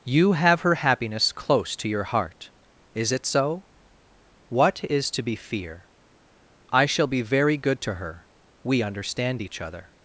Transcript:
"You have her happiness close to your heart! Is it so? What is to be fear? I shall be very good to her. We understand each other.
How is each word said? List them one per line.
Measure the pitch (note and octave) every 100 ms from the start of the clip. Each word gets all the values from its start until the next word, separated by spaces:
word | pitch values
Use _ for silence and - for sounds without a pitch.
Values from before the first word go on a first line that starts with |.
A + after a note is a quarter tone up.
"You | - C#3+ F#3+
have | E3 E3+ E3+
her | F3
happiness | E3 C#3 B2+ A2+ G#2+ -
close | - - C3+ - -
to | A2
your | G#2
heart! | G2 A#2 E2+ - - _ _ _ _
Is | A2 A2+
it | B2+
so? | - C#3 C#3 F3 _ _ _ _ _ _ _ _ _
What | A#2+ E3 -
is | - C#3+ C3+
to | -
be | A#2+
fear? | A2 - G#2+ E2+ E2+ - _ _ _ _ _ _ _ _
I | B2+
shall | C#3+ - C#3+
be | C3
very | A2 C3+ D3 D3+
good | C#3 C3+
to | - F2+
her. | F2 E2+ - _ _ _
We | B2 C3
understand | G#2 G2+ - - B2 B2
each | G2 -
other. | E2 E2+ - _